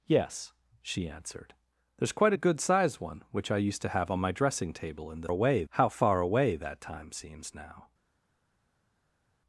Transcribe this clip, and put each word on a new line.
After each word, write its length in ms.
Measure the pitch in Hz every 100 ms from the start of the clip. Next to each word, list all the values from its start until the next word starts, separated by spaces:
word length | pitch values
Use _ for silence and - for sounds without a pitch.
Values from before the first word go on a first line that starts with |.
"Yes," 480 | - 151 80 - - _ _ _
she 280 | - - 82
answered. 440 | 78 - - - - _ _ _ -
"There's 140 | 120
quite 220 | - 214
a 140 | 190
good 160 | 180 160
sized 400 | - 185 175 -
one, 240 | 80 78 -
which 200 | 110 -
I 60 | 104
used 260 | 101 -
to 60 | 98
have 220 | 98 85
on 100 | 92
my 100 | 92
dressing 420 | 90 139 - 87
table 380 | - 82 76 80
in 100 | 80
the 80 | 82
away. 360 | 90 123 123 78
How 160 | - 123
far 320 | - 117 92
away 360 | 90 113 139 73
that 240 | 73 -
time 320 | - 78 78
seems 420 | - 85 78 78
now!" 340 | 76 78 - - _ _ _ _ _ _ _ _ _ _ _ _ _ _ _